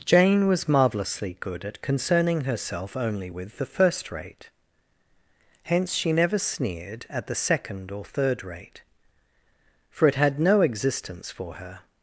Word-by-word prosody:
Jane 195 +4 +6
was 185 -4 +1
marvellously 105 -9 +1
good 90 -2 -7
at 105 +1 -9
concerning 170 +4 +1
herself 110 -6 -5
only 105 -7 -3
with 90 +4 -11
the 135 - -3
first 180 +6 +2
rate; - - -12 1.1
hence 175 +2 0
she 165 - +1
never 170 +6 +3
sneered 105 - -4
at - - -6
the - - -5
second 95 0 -1
or 100 0 -8
third 135 -5 -1
rate, 85 -2 -14 1.1
for 155 - +4
it 140 - +1
had 145 +1 +2
no 195 +5 +5
existence 110 - -1
for - - -10
her. - - -13
130 Hz, 145 wpm, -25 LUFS, -, 1.1 s, Jane